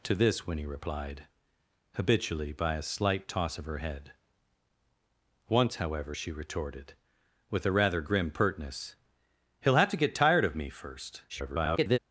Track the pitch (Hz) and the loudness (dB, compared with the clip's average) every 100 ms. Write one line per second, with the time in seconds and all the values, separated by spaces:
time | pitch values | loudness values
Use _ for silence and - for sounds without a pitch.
0 | - 95 113 - - 82 73 71 - 73 | -2 4 4 2 -4 -4 -4 -6 -4 -4
1 | 71 71 - _ _ _ _ _ _ - | -6 -10 -16 _ _ _ _ _ _ -2
2 | 95 110 - 80 73 76 82 78 76 - | 2 2 2 -4 -4 -2 0 0 -4 0
3 | 101 95 - 92 82 - 78 76 78 69 | 0 0 -2 -2 -2 -4 -8 -6 -6 -8
4 | - - _ _ _ _ _ _ _ _ | -12 -20 _ _ _ _ _ _ _ _
5 | _ _ _ _ _ 113 120 - 82 78 | _ _ _ _ _ 4 4 0 -2 -2
6 | 73 73 - 76 76 87 71 67 69 - | -4 -8 -8 -8 -6 -6 -6 -8 -18 -20
7 | _ _ _ _ _ 101 101 98 101 85 | _ _ _ _ _ -2 2 4 4 2
8 | 76 101 85 - 101 85 71 - - _ | 0 0 0 2 0 0 -8 -10 -14 _
9 | _ _ _ _ _ _ 143 131 196 175 | _ _ _ _ _ _ 4 4 4 2
10 | 147 - 151 170 98 78 71 - 71 65 | 0 4 4 6 2 -2 -8 -10 -14 -12
11 | - - _ - 69 76 78 82 95 123 | -14 -16 _ -10 -4 0 0 0 2 0
12 | _ | _